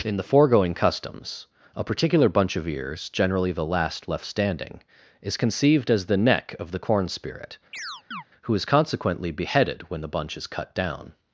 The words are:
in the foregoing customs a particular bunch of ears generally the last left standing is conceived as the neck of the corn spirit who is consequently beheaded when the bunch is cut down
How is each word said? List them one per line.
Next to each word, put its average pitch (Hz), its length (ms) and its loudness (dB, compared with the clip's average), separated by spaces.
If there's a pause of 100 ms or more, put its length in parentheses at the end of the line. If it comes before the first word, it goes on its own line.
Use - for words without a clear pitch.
in 104 140 -2
the 95 60 -2
foregoing 120 500 6
customs - 720 -2 (300)
a 110 80 -4
particular 147 440 2
bunch 98 280 2
of 82 120 -2
ears 69 420 -6
generally 95 420 0
the 82 140 -2
last 82 420 -2
left 80 180 -4
standing 92 560 -4 (400)
is 98 160 -6
conceived 139 540 2
as 98 160 2
the 101 100 4
neck 104 420 2
of 82 120 -8
the 90 80 -6
corn 101 280 0
spirit - 500 -12 (840)
who 113 120 0
is 95 100 -2
consequently 101 680 0
beheaded 85 580 0
when 80 120 -6
the 78 60 -8
bunch 76 300 -6
is 76 100 -12
cut - 280 -8
down 90 380 -4 (200)